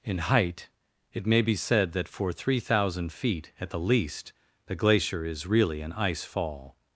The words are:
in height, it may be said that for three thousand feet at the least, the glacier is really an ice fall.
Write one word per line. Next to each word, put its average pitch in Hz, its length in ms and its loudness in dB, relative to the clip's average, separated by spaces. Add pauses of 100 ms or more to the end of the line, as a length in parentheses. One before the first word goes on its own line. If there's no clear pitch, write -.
in 98 140 -2
height, 87 520 0 (440)
it 98 140 -4
may 113 160 6
be 107 120 2
said 98 360 2
that 87 160 -2
for 92 260 -4
three 135 260 -2
thousand 92 540 0
feet 92 380 -4 (100)
at 87 80 -6
the 87 100 -4
least, 92 540 -2 (320)
the 95 100 -6
glacier 101 480 2
is 80 220 -6
really 90 360 2
an 78 100 -6
ice 95 320 -2
fall. 73 520 -6 (200)